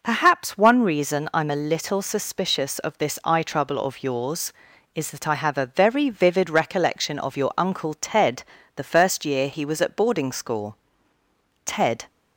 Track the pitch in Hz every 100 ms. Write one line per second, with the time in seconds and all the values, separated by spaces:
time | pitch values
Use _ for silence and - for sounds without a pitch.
0 | - 226 330 - - - 220 247 214 151
1 | 143 147 156 170 151 147 151 160 - 196
2 | 190 208 - - 185 - 139 - 160 -
3 | 151 - 139 165 160 156 143 139 131 -
4 | 131 120 123 170 - _ - _ _ -
5 | 151 147 160 143 151 139 127 - 208 269
6 | 294 208 180 180 175 160 156 - 151 -
7 | - 151 131 135 135 - 180 185 160 156
8 | - 220 156 127 - - _ - - 165
9 | 185 - 156 135 139 156 147 156 175 -
10 | 226 196 135 - - 110 104 - _ _
11 | _ _ _ _ _ _ - - 147 117
12 | - _ _